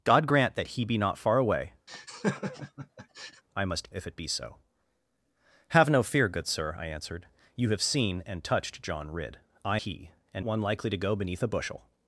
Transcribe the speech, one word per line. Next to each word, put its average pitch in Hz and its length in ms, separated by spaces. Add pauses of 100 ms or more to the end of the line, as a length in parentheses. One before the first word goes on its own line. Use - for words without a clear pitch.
God 139 240
grant 139 280
that 90 140
he 120 160
be 113 120
not 101 200
far 113 200
away; 98 360 (1800)
I 98 100
must 87 280
if - 140
it 85 100
be 80 100
so.' 60 300 (1120)
'Have 160 220
no 135 120
fear, 127 260
good 87 180
sir,' 78 320
I 85 80
answered; 80 400 (280)
'you 120 160
have 104 120
seen 98 440
and 90 160
touched - 400
John 76 280
Ridd. 78 280 (260)
I 104 140
he, 87 360 (220)
and 98 120
one 110 180
likely 107 280
to 101 80
go 95 180
beneath 90 280
a 120 40
bushel.' - 420 (180)